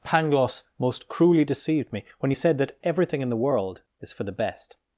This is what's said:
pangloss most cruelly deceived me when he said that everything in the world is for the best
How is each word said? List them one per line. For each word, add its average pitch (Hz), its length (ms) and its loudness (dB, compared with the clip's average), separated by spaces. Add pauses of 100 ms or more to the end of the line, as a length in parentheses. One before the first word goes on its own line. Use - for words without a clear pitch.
pangloss 143 600 2 (140)
most 123 300 -4
cruelly 165 380 4
deceived 143 480 -2
me 101 100 -6 (160)
when 139 120 0
he 135 60 2
said 160 240 2
that 139 140 0 (100)
everything 165 380 -2
in 127 80 -4
the 117 80 -2
world 110 460 -2 (180)
is - 120 -14
for - 120 -10
the 95 80 -8
best - 460 -6 (200)